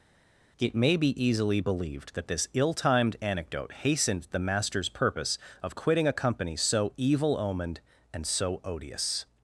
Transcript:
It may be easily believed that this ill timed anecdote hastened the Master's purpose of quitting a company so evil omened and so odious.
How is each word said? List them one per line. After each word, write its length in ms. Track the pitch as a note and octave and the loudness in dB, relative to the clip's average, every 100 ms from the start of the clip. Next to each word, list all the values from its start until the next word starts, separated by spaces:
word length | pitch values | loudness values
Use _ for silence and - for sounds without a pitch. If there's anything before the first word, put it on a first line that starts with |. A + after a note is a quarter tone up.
| _ _ _ _ _ _ | _ _ _ _ _ _
It 160 | A#2 | 0
may 200 | A2+ C3 | 4 4
be 260 | E3+ D3 B2+ | 4 2 2
easily 380 | B2 A2 G#2 G#2 | 2 2 2 2
believed 580 | G2 F2+ E2+ C#2 - | 2 0 -2 -6 -8
that 120 | - E2+ | -10 -4
this 200 | E2+ - | -4 -2
ill 220 | B2+ D3 | 0 0
timed 420 | E3 D3 B2 A#2 G#2 | 2 2 4 2 0
anecdote 520 | G#2 F#2 E2 D2 B1+ | -4 -4 -4 -8 -8
hastened 540 | - C#3 D3+ - F#2 - | -2 0 2 2 0 -2
the 80 | F#2 | -2
Master's 500 | F#2 G2+ G#2 G2+ F2+ | 0 0 0 -2 -4
purpose 500 | - A2+ D#2+ - - - - | 0 0 0 -4 -6 -8 -10
of 140 | F#2 | -8
quitting 320 | - - D#3+ D3+ | -4 0 2 2
a 60 | |
company 440 | - B2+ A#2 F2 D#2+ | 2 0 0 -4 -2
so 360 | - A2 G#2 - | 0 2 0 0
evil 400 | C3 C#3+ D3+ C3+ | 2 2 2 0
omened 440 | G2+ F#2+ F2 D#2+ _ _ _ | 0 -2 -4 -6 _ _ _
and 140 | F2 D#2 | -8 -4
so 340 | - F#2 F2+ | -2 0 -2
odious. 600 | F#2+ E2 C#2 - - - - _ | -6 -8 -8 -6 -4 -4 -8 _